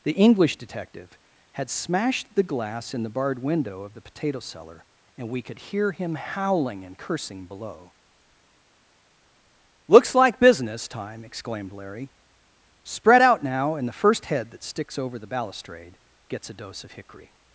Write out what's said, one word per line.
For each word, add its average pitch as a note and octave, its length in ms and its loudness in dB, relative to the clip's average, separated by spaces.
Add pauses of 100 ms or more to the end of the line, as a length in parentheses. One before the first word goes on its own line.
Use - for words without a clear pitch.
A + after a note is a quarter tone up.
The D3+ 100 -2
English G3 440 6
detective F#2+ 600 -14 (360)
had C3+ 160 -6
smashed - 680 -2
the G3 80 4
glass A#2 500 -6
in A#2+ 100 -4
the A2+ 60 -6
barred C3 300 -2
window B2 440 -4
of G#2 100 -14
the A2+ 80 -18
potato C#3+ 380 -6
cellar E2 460 -16 (320)
and A#2+ 120 -10
we B2+ 120 -6
could A#2+ 180 -16
hear G3+ 320 -2
him E3 240 -4
howling D3 680 -2
and F#2 140 -16
cursing G2 480 -8
below. F2+ 480 -14 (1900)
"Looks F#3+ 260 8
like B3+ 240 6
business C3 480 4
time!" A2 380 -12
exclaimed G#2+ 480 -8
Larry. G2+ 400 -12 (720)
"Spread B3 380 6
out B3 220 6
now C3+ 320 0
and B2+ 140 -4
the - 40 -6
first - 340 4
head A#2 240 -2
that - 120 -18
sticks - 360 -8
over B2 200 -6
the G#2 80 -12
balustrade F#2 680 -8 (320)
gets A#2+ 220 -8
a G#2 40 -14
dose G2 300 -14
of G#2 80 -20
hickory." - 400 -20 (220)